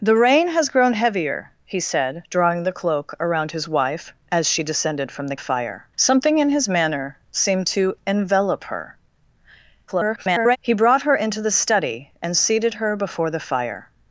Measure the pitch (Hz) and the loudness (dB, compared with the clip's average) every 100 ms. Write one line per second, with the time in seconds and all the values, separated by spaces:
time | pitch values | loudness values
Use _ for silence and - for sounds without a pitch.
0 | 202 220 240 285 349 330 269 262 247 220 | 4 6 6 6 4 0 2 4 4 4
1 | 233 196 147 76 - _ _ 190 - 160 | 0 0 -4 -6 -10 _ _ -6 -2 0
2 | 131 160 - 180 175 170 175 180 175 147 | -2 -4 -4 0 2 2 -4 -4 -2 -2
3 | 147 - 170 165 156 160 156 151 131 160 | -4 -6 -2 -2 -2 -6 -2 0 0 -2
4 | - _ _ 175 160 - 151 151 156 147 | -10 _ _ -2 0 -2 -2 -2 -2 -2
5 | 135 - 143 139 - 127 117 98 - - | -6 -6 -8 -8 -4 -2 -2 -10 -14 -2
6 | - 262 302 311 285 285 214 175 160 147 | 2 4 4 2 2 0 0 0 0 -2
7 | 135 - _ - - 185 180 - 190 - | -6 -12 _ -4 0 0 0 0 0 -2
8 | - 202 185 196 196 147 - 92 73 - | -2 -2 2 2 2 -2 -4 -10 -10 -18
9 | _ _ _ _ _ - _ _ _ 185 | _ _ _ _ _ -20 _ _ _ -2
10 | 208 226 190 180 233 247 - 214 226 269 | -2 -2 -2 2 2 2 0 2 4 4
11 | 269 277 220 208 214 202 - 208 147 117 | 2 0 0 -2 -2 -2 2 0 0 -6
12 | 143 _ 170 175 220 220 226 220 220 208 | -12 _ -4 -2 0 2 0 -2 -4 -2
13 | 196 - 165 156 - 131 123 98 - _ | -4 -2 -2 -2 -4 -4 -2 -8 -16 _
14 | _ | _